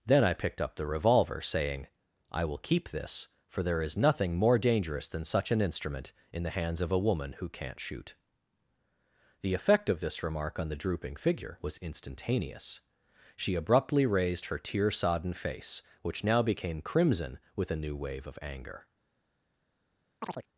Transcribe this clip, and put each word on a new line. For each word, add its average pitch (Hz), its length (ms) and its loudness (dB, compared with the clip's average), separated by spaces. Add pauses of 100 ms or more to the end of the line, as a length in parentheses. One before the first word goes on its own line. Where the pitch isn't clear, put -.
Then 131 180 6
I 90 100 4
picked - 280 -2
up 71 140 -2
the 78 120 -4
revolver, 85 540 4
saying: 71 460 -2 (440)
"I 85 120 0
will 73 140 -2
keep - 320 0
this, - 380 -6 (200)
for - 140 -4
there 85 200 0
is 78 140 -2
nothing 95 400 2
more 110 220 6
dangerous 95 500 0
than 82 160 -6
such - 280 0
an 113 100 2
instrument 78 500 -2 (220)
in 87 100 -4
the 82 140 -4
hands 85 240 -2
of 85 100 0
a 92 80 4
woman 85 340 0
who 87 160 -8
can't - 300 -10
shoot." - 360 -10 (1300)
The 95 120 0
effect - 360 2
of 90 100 2
this 82 240 -4
remark 78 360 -4
on 82 100 -2
the 76 60 -4
drooping 73 420 -4
figure - 440 -2
was - 180 -6
instantaneous. 78 1000 -6 (540)
She - 200 -2
abruptly 127 500 4
raised 92 420 2
her - 120 -4
tear 101 320 2
sodden 85 420 0
face, - 480 -6 (200)
which - 240 -4
now 113 180 4
became 90 380 0
crimson 82 580 2 (160)
with 95 160 -2
a 82 60 0
new 76 180 -4
wave 69 320 -6
of 67 140 -12
anger. 67 480 -10 (1700)